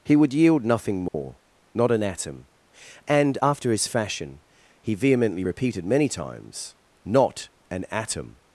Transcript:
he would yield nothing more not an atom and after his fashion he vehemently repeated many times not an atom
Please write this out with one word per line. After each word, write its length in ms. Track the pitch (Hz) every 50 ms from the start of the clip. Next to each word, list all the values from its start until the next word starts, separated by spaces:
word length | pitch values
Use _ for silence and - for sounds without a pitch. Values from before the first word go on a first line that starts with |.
| _
he 120 | - 147
would 180 | 147 151 135 127
yield 320 | 151 165 165 160 147 107
nothing 380 | 113 117 107 - 120 101 92 90
more 340 | 87 - 78 69 65 60 _ _ _ _ _ _ _ _
not 180 | 110 120 117
an 120 | 120 110 107
atom 440 | 98 90 - - 80 69 64 64 _ _ _ _ _ _ - - - - - _
and 300 | - 147 147 147 143 131 -
after 280 | - 143 143 - - 123
his 160 | 110 101 -
fashion 540 | - - 120 107 98 - - 78 71 67 71 _ _ _ _ _ _ _ _
he 140 | _ 113 110
vehemently 480 | 87 123 139 131 123 117 107 85 92
repeated 460 | 92 90 87 - 127 127 107 95 82
many 220 | 95 123 147 151 131
times 680 | - 92 76 64 60 55 52 53 - - - - _ _ _ _ _ _ _
not 440 | 92 107 135 127 80 - - - - _ _ _ _
an 160 | 87 92 - -
atom 480 | - 107 110 - - - 65 57 55 _ _ _